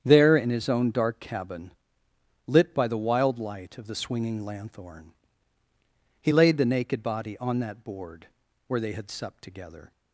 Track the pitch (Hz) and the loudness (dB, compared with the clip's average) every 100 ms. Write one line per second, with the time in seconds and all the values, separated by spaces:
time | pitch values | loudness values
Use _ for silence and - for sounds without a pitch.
0 | 123 147 151 156 117 120 123 120 123 117 | 8 8 8 6 2 -2 0 0 0 0
1 | 113 113 - 107 92 87 90 _ _ _ | -2 -4 -8 -8 -8 -12 -14 _ _ _
2 | _ _ _ _ - 143 170 143 120 113 | _ _ _ _ 4 4 4 -2 -2 -2
3 | 110 120 135 117 107 101 92 - 107 107 | 0 2 2 0 -8 -10 -14 -16 -12 -10
4 | - 120 113 110 104 104 104 - 90 80 | -6 -4 -2 -4 -8 -10 -12 -14 -16 -16
5 | 80 _ _ _ _ _ _ _ _ _ | -20 _ _ _ _ _ _ _ _ _
6 | _ _ - 151 165 151 120 127 123 123 | _ _ 2 6 6 6 2 2 -2 -4
7 | 113 110 107 101 123 123 113 104 107 95 | -4 -6 -8 -8 -4 -4 -4 -10 -12 -12
8 | 87 82 - _ _ _ _ 123 110 104 | -12 -16 -20 _ _ _ _ -6 -4 -8
9 | 104 - 104 _ 98 95 87 82 - _ | -12 -12 -12 _ -18 -16 -18 -18 -20 _
10 | _ | _